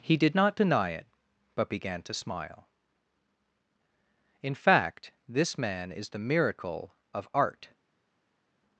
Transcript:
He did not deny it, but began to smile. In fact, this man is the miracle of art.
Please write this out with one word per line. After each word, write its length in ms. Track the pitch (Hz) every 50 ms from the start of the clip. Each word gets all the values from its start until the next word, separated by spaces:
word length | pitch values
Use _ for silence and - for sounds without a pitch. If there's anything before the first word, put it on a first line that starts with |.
He 160 | - - 160
did 180 | 147 156 151 156
not 220 | 190 196 208 202
deny 360 | - 208 180 147 113 95 87
it, 160 | 82 80 - _ _ _ _ _ _ _ _ _ _
but 140 | - 110 -
began 340 | 107 98 - 98 90 87
to 120 | 85 - -
smile. 540 | - - 110 95 85 78 80 - - _ _ _ _ _ _ _ _ _ _ _ _ _ _ _ _ _ _ _ _ _ _ _ _ _ _ _ _ _ _ _ _ _ _ _ _
In 140 | - 139 139
fact, 560 | - - 196 190 143 92 85 - - - - _ _ _
this 320 | - 117 131 165 - - -
man 320 | 127 104 95 90 90 90
is 200 | 78 90 104 -
the 80 | - 104
miracle 760 | 104 120 151 170 156 113 - - - 90 82 82 85 95 _ _ _ _
of 160 | - 104 95 - -
art. 340 | 139 135 92 - _ - - _ _ _ _ _ _ _ _ _ _ _ _ _ _ _ _ _ _ _ _ _